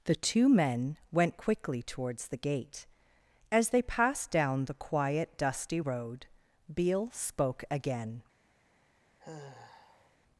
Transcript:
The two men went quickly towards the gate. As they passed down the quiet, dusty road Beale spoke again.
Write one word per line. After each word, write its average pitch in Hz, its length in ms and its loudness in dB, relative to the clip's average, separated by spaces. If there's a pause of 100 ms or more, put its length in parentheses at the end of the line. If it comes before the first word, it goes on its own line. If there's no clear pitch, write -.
The 165 100 4
two 240 340 4
men 143 480 4 (140)
went 170 260 2
quickly 139 460 -2
towards 123 460 -8
the 135 80 -6
gate. 143 500 -6 (640)
As 226 180 4
they 247 120 4
passed 247 500 0
down 135 320 2
the 143 100 -6
quiet, 147 640 -2
dusty 143 420 -2
road 123 480 -6 (460)
Beale 180 420 0
spoke - 560 -4
again. 120 520 -4 (2250)